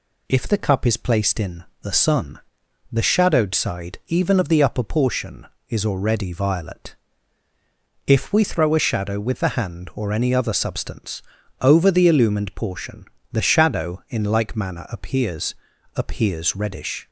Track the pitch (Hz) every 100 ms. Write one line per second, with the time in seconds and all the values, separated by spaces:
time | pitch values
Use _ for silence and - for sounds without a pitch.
0 | _ _ _ 131 - 202 - 139 123 -
1 | - 113 - - 98 85 - _ 101 -
2 | - 151 73 69 _ _ _ _ _ 113
3 | - - 180 147 101 - 107 87 87 -
4 | _ 170 180 196 151 160 143 - - 156
5 | 131 - 92 57 - _ _ 110 104 95
6 | 101 110 92 87 98 92 73 - - -
7 | _ _ _ _ _ _ _ _ _ _
8 | - 135 - 214 220 - 156 156 - 113
9 | 98 101 107 127 170 - 95 87 90 -
10 | 104 107 123 127 117 101 101 - - 85
11 | - - - _ _ _ 131 160 190 180
12 | 175 156 113 104 104 - 104 92 - -
13 | - _ _ 113 - - 160 104 82 90
14 | _ 113 104 110 110 110 95 85 - 113
15 | - 135 110 82 - - _ _ _ -
16 | - - 107 82 85 98 104 90 - -
17 | -